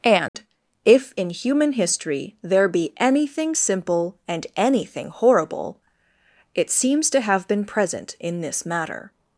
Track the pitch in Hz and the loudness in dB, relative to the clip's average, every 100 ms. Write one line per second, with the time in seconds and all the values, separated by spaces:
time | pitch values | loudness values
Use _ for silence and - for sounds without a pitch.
0 | 240 190 143 - _ _ _ _ - 254 | 4 2 0 -10 _ _ _ _ 6 6
1 | 269 - 175 170 247 285 302 254 170 - | 4 -6 -6 -4 -2 2 2 0 -2 -2
2 | 165 139 170 _ 165 190 196 175 160 - | -4 -6 -6 _ 0 2 4 2 -2 0
3 | 247 277 294 - 320 311 - 190 175 170 | 2 2 0 -2 -4 -2 -2 -2 0 -2
4 | 170 - - 170 - - 233 254 156 - | -2 -6 -8 -8 -6 -2 2 2 -2 -10
5 | - - 233 220 160 - - - _ _ | -12 2 4 4 2 -6 -8 -12 _ _
6 | _ _ _ _ _ - 170 - 254 294 | _ _ _ _ _ -4 -2 0 0 0
7 | 311 269 214 190 185 208 202 - 185 113 | 0 0 2 0 0 -4 -2 -2 -2 -4
8 | - - 170 175 165 - 170 170 160 - | -12 -10 -8 -6 -6 -8 -6 -6 -6 -10
9 | - _ _ | -16 _ _